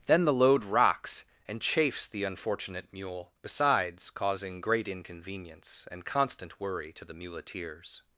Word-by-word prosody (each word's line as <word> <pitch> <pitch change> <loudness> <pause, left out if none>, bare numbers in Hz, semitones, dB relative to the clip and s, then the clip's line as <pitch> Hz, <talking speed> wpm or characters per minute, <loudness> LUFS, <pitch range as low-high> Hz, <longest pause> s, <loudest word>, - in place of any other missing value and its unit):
Then 170 +2 +7
the 150 - +5
load 130 +1 +7
rocks, 100 - +3 0.2
and 110 +2 -7
chafes 155 -5 +2
the 105 -2 -5
unfortunate 95 -1 -4
mule, 90 -2 -10
besides 95 -12 +2
causing 95 -2 -3
great 110 +2 +1
inconvenience 90 -2 -10
and 90 0 -12
constant 125 -11 -1
worry 100 -2 -5
to - - -14
the - - -14
muleteers. 85 -1 -9
95 Hz, 140 wpm, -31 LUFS, 90-115 Hz, 0.2 s, Then